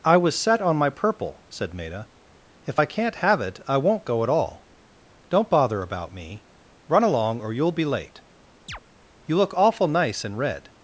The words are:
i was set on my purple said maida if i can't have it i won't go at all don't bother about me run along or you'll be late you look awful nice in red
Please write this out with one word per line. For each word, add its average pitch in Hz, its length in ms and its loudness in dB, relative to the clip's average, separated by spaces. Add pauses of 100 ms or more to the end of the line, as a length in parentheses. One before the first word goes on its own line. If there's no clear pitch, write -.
i 165 140 6
was 175 200 2
set 226 240 2
on 170 160 2
my 147 120 2
purple 139 580 -4
said 90 260 -6
maida 87 360 -10 (560)
if - 160 0
i 185 60 4
can't 226 320 -4
have 190 240 2
it 92 260 -6
i 139 100 0
won't 180 280 0
go 117 180 0
at 113 60 0
all 135 400 -2 (600)
don't 214 200 0
bother 120 320 2
about 90 320 -8
me 92 340 -14 (400)
run 180 160 4
along 117 380 0
or 110 120 -8
you'll 151 180 0
be 165 140 -4
late 117 360 -6 (1040)
you 156 120 -2
look 196 180 2
awful 202 320 4
nice 151 380 0
in 104 100 -8
red 113 360 -6 (120)